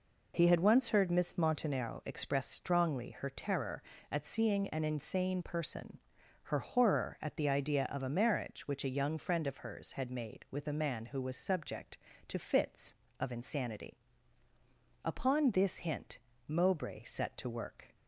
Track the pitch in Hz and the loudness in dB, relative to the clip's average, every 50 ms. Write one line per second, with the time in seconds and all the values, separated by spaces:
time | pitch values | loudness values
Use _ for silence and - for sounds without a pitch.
0 | _ _ _ _ _ _ - - 170 175 175 165 170 202 226 262 - - - 208 | _ _ _ _ _ _ 2 4 6 6 6 6 6 6 6 6 4 4 4 4
1 | 190 170 170 180 175 - - - 170 160 156 - - 151 139 131 120 113 113 - | 4 4 2 2 2 2 0 2 2 2 2 0 -2 -2 0 0 -2 -4 -6 -6
2 | - - 135 - - - 147 135 123 - - - _ - 175 175 175 165 147 123 | -8 -4 -2 -2 -2 0 0 0 2 2 0 0 _ 2 2 4 4 2 0 -2
3 | 113 110 110 - - 139 - - - - 196 151 117 98 80 - _ - - - | -4 -6 -8 -6 -6 -6 -6 -4 -2 -2 -2 0 0 -4 -6 -8 _ -18 -20 -20
4 | - _ - 147 - - - 220 226 220 202 196 196 - - 156 156 151 156 151 | -8 _ -4 -4 -2 0 0 2 4 4 4 2 0 0 0 0 0 0 0 -2
5 | - - - 185 180 185 185 185 175 - - 170 170 - - - - - - - | -4 -2 0 0 0 2 0 -2 -2 -2 -4 -2 -2 -2 -4 -4 -6 -10 -14 -16
6 | _ _ _ _ - - _ _ _ - 151 139 - - - 247 247 208 156 127 | _ _ _ _ -20 -20 _ _ _ -2 -2 -2 -2 0 2 4 4 6 4 2
7 | 107 - - - - 123 - - 151 143 139 143 139 151 147 139 135 - - 139 | 0 -2 -6 -6 -8 -6 -4 0 0 2 2 0 0 0 0 0 0 0 -2 -4
8 | 131 131 143 175 220 233 185 117 - - - - - - 143 - - 135 127 139 | -2 -2 0 2 2 2 2 0 -2 -6 -10 -10 -4 -4 -4 -2 -2 -2 0 0
9 | 139 147 160 156 - - 175 165 156 139 131 - - 117 92 - - - - 139 | 0 0 -2 -4 -2 -2 -2 0 0 -2 -4 -6 -10 -10 -8 -6 -6 -4 -2 -4
10 | 131 123 127 127 117 107 - - - _ - 143 139 151 147 151 156 143 127 113 | -4 -4 -4 -6 -6 -6 -10 -14 -12 _ -6 -4 -4 -2 -2 0 0 -2 -2 -4
11 | 123 - - 135 127 131 127 - - - 190 175 151 - 113 - - _ - _ | -6 -4 -4 -4 -2 -2 -2 -2 0 0 0 0 0 -6 -8 -8 -8 _ -14 _
12 | _ - - - - - - 175 - - - 240 - - - - - - - _ | _ -20 -20 -20 -10 -6 -6 -6 -2 2 2 2 2 2 -6 -6 -6 -6 -8 _
13 | _ _ _ _ 135 123 123 117 120 - - 143 127 120 110 - - - - _ | _ _ _ _ -4 -4 -2 -4 -4 -2 -2 -2 -2 -4 -6 -8 -10 -12 -12 _
14 | _ _ _ _ _ _ _ _ _ _ _ _ _ _ _ _ _ _ _ _ | _ _ _ _ _ _ _ _ _ _ _ _ _ _ _ _ _ _ _ _
15 | - 127 - - - 254 277 302 302 254 185 185 196 190 - - - 175 135 - | -4 -4 -4 0 2 2 2 4 2 4 4 4 2 2 0 -2 -2 -4 -4 -4
16 | - _ - - _ _ _ _ _ - 151 170 180 190 185 151 - 104 95 - | -4 _ -8 -8 _ _ _ _ _ -4 0 2 4 2 2 0 -4 -6 -6 -8
17 | 113 - - - 120 - - - - 123 113 117 - - _ - - - _ _ | -6 -4 -2 -2 -2 -4 -4 -6 -6 -4 -4 -4 -6 -6 _ -16 -20 -20 _ _
18 | _ | _